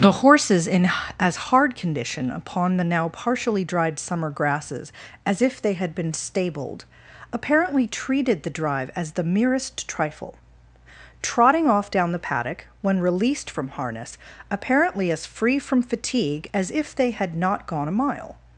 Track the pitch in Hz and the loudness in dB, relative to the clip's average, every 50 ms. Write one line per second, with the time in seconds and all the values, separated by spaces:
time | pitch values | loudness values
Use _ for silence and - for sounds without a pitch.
0 | - 202 190 - 240 269 294 285 - - 202 175 160 - - 180 180 185 - - | 8 6 6 8 8 8 8 8 6 4 2 2 4 2 2 2 4 2 0 -2
1 | - - - - 190 180 170 - - - 262 254 285 277 240 - - 170 156 135 | -6 -8 -4 0 0 0 0 -2 -2 4 4 4 4 4 0 -4 -4 -4 -2 -2
2 | 117 - - - 127 127 143 165 - - - 185 175 180 185 180 175 170 175 165 | -4 -6 -4 -4 -4 -4 -4 -6 -10 -6 -2 0 0 2 2 2 2 2 2 0
3 | 165 165 - - - 240 254 247 - 240 214 196 185 156 180 175 165 160 156 - | 0 -2 -6 -4 -2 -2 -2 0 0 -2 0 -2 -2 0 0 0 0 0 -2 -4
4 | - - 180 165 160 156 143 - 147 147 143 151 - - 147 - - - - - | -6 -6 -4 -4 -4 -4 -2 0 0 0 0 0 -4 -8 -10 -10 -10 -12 -18 -20
5 | - - - - _ - 202 - 240 262 262 - - 208 196 165 190 170 156 - | -20 -20 -20 -4 _ -2 2 2 2 0 0 0 -2 -2 -2 0 -4 -4 -2 -4
6 | 165 165 156 - - - _ 196 185 180 143 147 131 - - - - _ - - | -4 -4 -4 -6 -8 -4 _ -2 -2 -2 -4 -6 -8 -8 -8 -12 -16 _ -20 -20
7 | - - - - - - - 233 - - 294 311 349 359 277 277 240 214 - - | -20 -20 -20 -20 -12 -8 -8 -8 0 2 2 2 4 2 2 0 0 0 -4 -8
8 | - - 262 277 269 262 208 151 - 160 139 - 160 147 139 135 131 - - 180 | -4 -2 0 0 2 0 0 0 -2 -8 -4 -2 -2 0 0 -2 -2 -4 -6 -6
9 | 170 151 - - 170 165 180 208 240 254 254 269 262 - - - - - - - | -6 -4 -4 -4 -2 0 2 2 2 2 0 -2 -4 -6 -10 -12 -10 -10 -4 -2
10 | 160 151 - - - - - - - - - - - - _ - - - - - | -2 -2 -4 -10 -14 -14 -14 -18 -20 -20 -20 -20 -20 -20 _ -20 -20 -20 -20 -20
11 | - - - - - - - 240 233 254 294 330 330 269 214 202 202 - - 196 | -20 -20 -12 -8 -8 -2 4 6 6 6 6 6 4 4 4 2 2 0 0 0
12 | 175 170 170 170 - - 143 127 120 127 165 - - - _ _ - 196 190 185 | 0 0 -2 -4 -4 -2 -2 -2 -2 -4 -8 -10 -14 -20 _ _ 0 0 0 2
13 | 175 180 175 185 214 254 285 - - - - - 131 135 - - 135 120 113 113 | 2 2 2 2 2 0 0 -2 -8 -8 -6 -6 -6 -6 -6 -6 -6 -6 -6 -8
14 | 120 - - - - - - - - - - 202 - - 254 285 330 370 - 202 | -12 -14 -16 -20 -20 -20 -20 -20 -8 -8 -6 -6 -2 0 2 2 2 2 0 -2
15 | 190 175 160 151 - - - - 220 240 269 277 - - 269 254 240 - 247 - | 0 0 0 -2 -6 -14 -6 0 0 2 2 0 0 0 0 0 2 0 -4 -4
16 | - - - 247 190 143 147 151 - - - 202 190 180 - 208 196 - - - | -4 -2 0 0 0 0 -2 -4 -6 -4 -2 -2 -2 0 -2 -4 -4 -4 -2 0
17 | 254 247 214 - 202 175 160 165 180 185 202 - - - 170 151 143 151 185 220 | 0 0 0 -2 -4 -2 -2 0 0 0 0 -2 -4 -6 -4 -4 -2 0 0 0
18 | 269 285 175 120 - - - - _ - - | 0 0 -2 -6 -10 -14 -16 -20 _ -20 -20